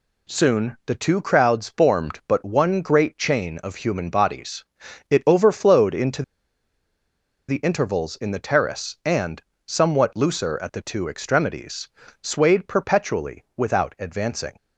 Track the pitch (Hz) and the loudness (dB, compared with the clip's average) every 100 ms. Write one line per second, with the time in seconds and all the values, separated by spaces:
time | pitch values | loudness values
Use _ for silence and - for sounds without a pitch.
0 | _ _ _ - 151 110 113 - - 120 | _ _ _ 0 2 2 -2 -6 -8 -4
1 | - 185 - 160 120 113 107 - 156 92 | 0 -2 2 4 4 2 -4 2 4 4
2 | 78 - - 107 98 117 170 190 170 151 | -2 -10 -2 -2 0 0 2 -2 2 2
3 | 151 _ - 135 87 80 95 - 117 92 | 2 _ -2 -2 -2 -8 -10 -6 -4 -4
4 | 87 101 101 64 - - _ _ - - | -2 2 0 -2 -12 -16 _ _ -20 -20
5 | _ 139 - 180 208 - 196 165 101 87 | _ 2 4 4 4 4 4 6 4 0
6 | 131 131 135 _ _ _ _ _ _ _ | -4 -4 -12 _ _ _ _ _ _ _
7 | _ _ _ _ - 139 165 165 110 95 | _ _ _ _ -6 -2 -2 -2 -2 -2
8 | 80 - 104 95 - 143 90 - - - | -4 -6 -6 -6 -2 0 0 -6 -12 -8
9 | 156 160 87 80 _ _ - - 165 143 | -2 -2 -2 -8 _ _ -10 0 2 4
10 | 123 104 151 - 85 78 87 104 - 107 | 0 2 -2 0 -4 -4 -6 -10 -8 -6
11 | 82 - - 139 120 71 - - - _ | -6 -8 -2 0 0 -6 -12 -14 -14 _
12 | - _ - - 156 190 - 196 - 202 | -20 _ -8 2 4 4 0 -4 0 0
13 | - 92 71 - _ - 117 104 78 - | 0 -6 -6 -14 _ -6 0 0 -2 -6
14 | 95 98 107 - 67 _ _ | -10 -6 -6 -6 -10 _ _